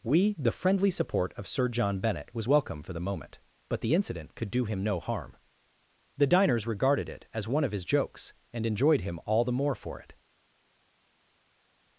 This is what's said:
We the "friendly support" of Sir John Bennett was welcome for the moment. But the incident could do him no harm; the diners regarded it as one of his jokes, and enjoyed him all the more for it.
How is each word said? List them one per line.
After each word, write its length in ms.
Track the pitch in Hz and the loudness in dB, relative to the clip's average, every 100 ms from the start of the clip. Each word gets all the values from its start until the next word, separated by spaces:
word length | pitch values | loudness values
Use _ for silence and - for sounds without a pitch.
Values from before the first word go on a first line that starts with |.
We 320 | 113 160 208 202 | 4 4 4 2
the 120 | 120 | -2
"friendly 380 | - 185 196 196 | 0 0 2 2
support" 420 | - 151 98 90 | 2 2 0 0
of 120 | - | -2
Sir 240 | 98 - 127 | -4 0 0
John 300 | 117 101 98 | 2 0 0
Bennett 340 | 110 85 - | -2 -2 -4
was 160 | 113 110 | -6 2
welcome 380 | 147 - 76 | 2 2 -8
for 80 | 76 | -6
the 80 | 82 | -4
moment. 400 | 92 92 - - _ _ _ | -2 -4 -8 -18 _ _ _
But 120 | 117 | -4
the 140 | 113 | 0
incident 420 | 160 202 82 78 - | 0 0 -6 -10 -8
could 120 | 101 | -2
do 160 | 120 | -2
him 200 | 110 98 | 0 -2
no 160 | 104 90 | 0 -2
harm; 360 | - 107 64 - _ _ _ _ _ _ _ - | -2 -6 -6 -16 _ _ _ _ _ _ _ 0
the 100 | 139 | 2
diners 420 | 175 190 120 110 | 4 4 2 0
regarded 400 | 104 131 135 85 | 0 2 2 -2
it 180 | 73 - | -8 -8
as 160 | 113 101 | -6 -2
one 160 | 143 | 0
of 80 | 131 | 0
his 120 | 98 | -2
jokes, 480 | 87 143 110 - - - _ | 0 0 0 -6 -10 -10 _
and 120 | 117 | -4
enjoyed 360 | 113 104 143 147 | -2 2 2 2
him 180 | 95 85 | 0 -6
all 180 | - 107 | 0 2
the 80 | 120 | 2
more 240 | 123 143 | 0 -2
for 240 | 120 - 71 | -2 -6 -10
it. 160 | - - _ _ _ _ _ _ _ _ _ _ _ _ _ _ _ _ _ | -12 -20 _ _ _ _ _ _ _ _ _ _ _ _ _ _ _ _ _